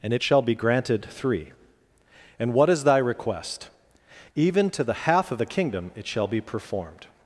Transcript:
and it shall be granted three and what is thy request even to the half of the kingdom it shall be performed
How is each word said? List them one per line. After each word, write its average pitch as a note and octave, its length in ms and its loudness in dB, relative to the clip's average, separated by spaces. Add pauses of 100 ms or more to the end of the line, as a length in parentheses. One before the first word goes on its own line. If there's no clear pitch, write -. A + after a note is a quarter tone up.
and A2 100 0
it B2 100 0
shall C#3+ 180 6
be A#2 140 0
granted A#2 540 0
three G2 420 -4 (880)
and A#2+ 140 -2
what C#3+ 160 6
is D#3+ 140 2
thy C#3+ 140 6
request A#2+ 720 -4 (640)
even F#3 340 2
to D#3 140 -4
the A2+ 100 -2
half E3+ 380 0
of B2 60 -6
the A2+ 80 -2
kingdom G2 500 -4
it G#2+ 120 -14
shall G#2+ 200 -2
be A2+ 120 -2
performed F#2 680 -8 (180)